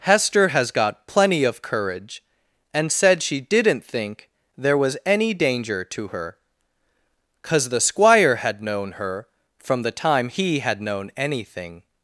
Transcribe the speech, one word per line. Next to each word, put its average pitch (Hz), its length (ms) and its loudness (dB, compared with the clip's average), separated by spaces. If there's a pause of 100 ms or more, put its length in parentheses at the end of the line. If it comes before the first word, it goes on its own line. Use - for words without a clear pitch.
Hester 196 480 2
has 135 220 0
got 110 360 -2
plenty 190 380 2
of 120 180 0
courage, 98 600 -8 (500)
and 156 180 -2
said 185 300 4
she 139 180 -4
didn't 196 440 2
think 107 460 -8 (260)
there 143 220 0
was 135 260 0
any 214 300 0
danger 120 500 -2
to 104 240 -10
her, 85 300 -10 (1040)
'cause 135 280 0
the 120 100 -2
Squire 202 560 4
had 107 260 -6
known 101 300 -6
her 98 360 -8 (300)
from 127 240 -2
the 113 100 -2
time 131 380 0
he 175 300 -2
had 117 200 -4
known 101 360 -6
anything." 98 680 -8 (200)